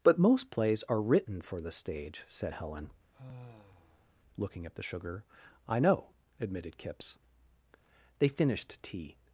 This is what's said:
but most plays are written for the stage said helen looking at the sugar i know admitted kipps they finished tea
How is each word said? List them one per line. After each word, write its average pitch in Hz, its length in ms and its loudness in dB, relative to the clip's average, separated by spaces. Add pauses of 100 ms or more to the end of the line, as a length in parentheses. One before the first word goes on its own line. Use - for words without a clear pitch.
but 165 140 8
most 233 320 6
plays 110 380 2
are 110 140 2
written 107 400 2
for 90 180 -8
the 82 140 -6
stage 78 560 -6
said - 260 -4
helen 78 400 -10 (1500)
looking 92 300 -6
at - 80 -14
the - 80 -8
sugar 87 400 -8 (440)
i 113 120 2
know 175 300 4 (320)
admitted 90 360 -6
kipps - 420 -8 (1000)
they 143 80 6
finished 139 560 0
tea 82 340 -10 (160)